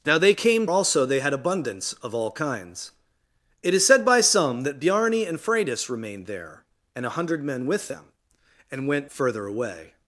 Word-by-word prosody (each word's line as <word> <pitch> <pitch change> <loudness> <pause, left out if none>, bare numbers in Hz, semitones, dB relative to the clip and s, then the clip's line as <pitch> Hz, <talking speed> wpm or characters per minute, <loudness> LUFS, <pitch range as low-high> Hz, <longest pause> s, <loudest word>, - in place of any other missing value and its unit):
Now 155 +2 +4
they 195 +4 +6
came 225 +1 +2
also 190 -5 +3
they 135 +1 0
had 140 +1 -1
abundance 145 - -4
of 125 -2 -10
all 110 -2 -3
kinds. 100 - -7 0.7
It 180 +1 0
is 190 0 +5
said 265 +1 +7
by 250 -1 +7
some 145 - +4
that 140 -1 -5
Bjarni 220 +6 +1
and 160 -1 -6
Freydis 220 - -1
remained 105 -5 -9
there, - - -13 0.3
and 125 0 -7
a 120 - -5
hundred 165 -2 -4
men 130 -3 -6
with 205 +5 -3
them, 75 - -12 0.7
and 135 +1 -8
went 145 0 -2
further 120 -7 -3
away. 100 -6 -8
145 Hz, 185 wpm, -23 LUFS, 125-195 Hz, 0.7 s, said